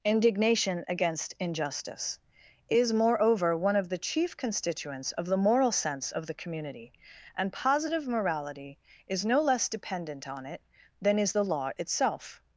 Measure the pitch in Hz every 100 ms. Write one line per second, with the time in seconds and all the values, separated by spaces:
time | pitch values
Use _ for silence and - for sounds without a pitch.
0 | 214 220 226 196 220 226 196 175 - 180
1 | 175 165 - - 175 156 147 - - -
2 | - - _ _ - _ _ 233 240 220
3 | 226 240 220 220 170 165 190 202 180 180
4 | - 311 349 - 233 202 175 160 147 135
5 | 135 - 175 190 196 247 254 202 156 139
6 | - 170 160 143 175 160 147 123 240 _
7 | - - - - 190 - 262 294 311 320
8 | 277 233 190 156 143 143 139 139 _ -
9 | - 185 208 262 311 247 - 214 - 185
10 | 160 139 135 135 131 156 _ _ _ _
11 | 196 208 202 208 202 151 135 - 170 -
12 | 247 143 - - _